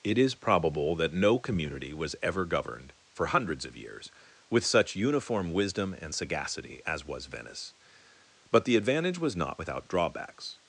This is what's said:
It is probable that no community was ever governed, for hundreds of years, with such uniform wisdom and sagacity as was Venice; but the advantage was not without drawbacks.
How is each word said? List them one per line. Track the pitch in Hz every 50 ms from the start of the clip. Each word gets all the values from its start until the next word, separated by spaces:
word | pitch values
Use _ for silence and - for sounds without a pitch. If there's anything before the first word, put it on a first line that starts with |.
| -
It | 101 107
is | 120 131 135 123
probable | - - 113 101 87 80 80 73 76 71 76 85
that | 82 82 78 78
no | 92 101 104 117
community | 123 - - 104 87 76 73 71 67 65 67 76
was | 76 80 76 - - -
ever | - 80 95 92
governed, | 82 82 76 - - 58 60 65 65 - _ _ _ _
for | - 87
hundreds | - - 175 117 92 78 65 -
of | 65 60
years, | 60 57 53 52 53 - - - - - - - - - _
with | 113 117 -
such | - - 113 101 - -
uniform | 95 104 135 147 143 - - 117 101 92 85
wisdom | 82 95 101 98 90 107 98 95 92
and | - 82 78 76
sagacity | - 90 71 80 73 69 - - 80 - 60 65 64 -
as | - 80 76 69
was | 71 69 64 64
Venice; | 64 - 57 57 57 - - - - - _ - - - - - - - - - _ _ _ _ -
but | - 113 -
the | 127 120
advantage | 110 101 123 135 156 165 185 180
was | 175 165 143 101
not | 87 73 67 -
without | - 80 73 65 67 -
drawbacks. | - - 90 85 78 - - - - - - - - - - _